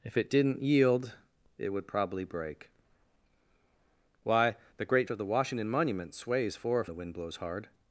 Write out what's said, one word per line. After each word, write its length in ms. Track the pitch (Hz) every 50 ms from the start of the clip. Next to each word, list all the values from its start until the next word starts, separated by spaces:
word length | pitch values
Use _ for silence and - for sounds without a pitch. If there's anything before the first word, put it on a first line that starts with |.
| _
If 140 | 110 -
it 120 | 120 110 -
didn't 320 | - 139 139 139 131 131
yield 540 | 135 139 147 139 135 127 123 127 127 117 - - _ _ _ _ _ _ _
it 120 | - 110 101
would 180 | 98 98 90
probably 360 | - - 104 101 90 98 95 92
break. 460 | 76 - 85 80 78 76 _ - _ _ _ _ _ _ _ _ _ _ _ _ _ _ _ _ _ _ _ _ _ _ _ _ _ _ _ _ _ _ _ _
Why, 320 | 107 113 113 117 117 104 - _ _ _
the 80 | - 104
great 240 | - 131 127 127 -
of 80 | 117
the 80 | 101 104
Washington 440 | 95 107 127 131 - 135 117 107 110
Monument 440 | 120 143 170 143 101 92 87 - -
sways 420 | - - 117 123 131 123 104 -
four 240 | - - 117 120 120
or 60 | 101 -
the 60 | 85
wind 200 | 85 90 85 82
blows 220 | 87 85 82 -
hard." 320 | - 92 85 87 101 104 - _ _ _ _